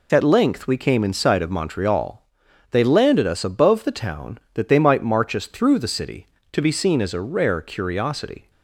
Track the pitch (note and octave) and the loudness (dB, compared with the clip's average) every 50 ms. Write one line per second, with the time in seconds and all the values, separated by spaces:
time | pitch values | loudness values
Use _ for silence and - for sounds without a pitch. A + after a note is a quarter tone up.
0 | _ _ D3+ C#3+ C#3+ D3 E3+ A#3+ G#3+ C3+ F#2+ - - - C3 B2+ - C#3+ C3 A#2 | _ _ 2 2 4 4 4 4 4 2 -2 -4 -4 -4 -4 0 0 0 2 2
1 | G#2+ G2 F#2 - - C3+ G#2 F#2 E2+ E2+ F#2+ F2 D#2 D#2 - F#2 F#2 G#2 G#2 D#2+ | 0 0 -2 0 0 2 2 2 0 -4 -4 -6 -6 -6 -6 -4 -2 0 0 0
2 | A1 G1+ - - _ _ _ _ _ _ _ _ _ _ - A#2+ A#2 A#2+ D3 G3+ | -2 -6 -12 -18 _ _ _ _ _ _ _ _ _ _ 0 2 2 4 4 4
3 | B3+ C#4+ C#4+ F3 A2+ E2+ F2 - - F#2+ F#2 A2+ D3 F#3+ A3+ A3 - - - - | 4 4 2 2 2 0 -2 -4 -6 -8 0 2 4 4 4 2 -2 -8 -6 -6
4 | A#2+ G2+ D2+ D2 C2+ A#1 A2+ - _ _ _ - A2 - C#3 D3 D#3 C#3+ C3+ - | -8 -8 -8 -8 -12 -14 -14 -16 _ _ _ -8 0 2 4 4 6 4 4 2
5 | - A#2 A2 A2 A2+ - - G#2 - - - - A3+ C#4 C#4+ F#3 A#2+ - - - | 0 0 0 0 0 -2 -4 -8 -8 -10 -6 0 2 2 2 2 0 -4 -6 -6
6 | D#2 - A1+ - - _ _ _ _ _ - - D3 D#3 D3+ - - G3 E3 B2+ | -8 -8 -10 -16 -18 _ _ _ _ _ -4 -2 0 0 -2 0 0 0 2 2
7 | G2+ F2 - F2 F#2+ B2 E3+ G3+ E3+ A#2 F2+ E2 - - - - F#2+ F2+ F2 F#2+ | 0 -2 -4 -6 -6 -4 -4 -2 0 0 -2 -2 -6 -8 -8 -6 -4 -4 -2 -2
8 | A2+ D3 C#3+ - - - G1+ - _ _ _ _ | -4 -4 -6 -8 -10 -12 -14 -18 _ _ _ _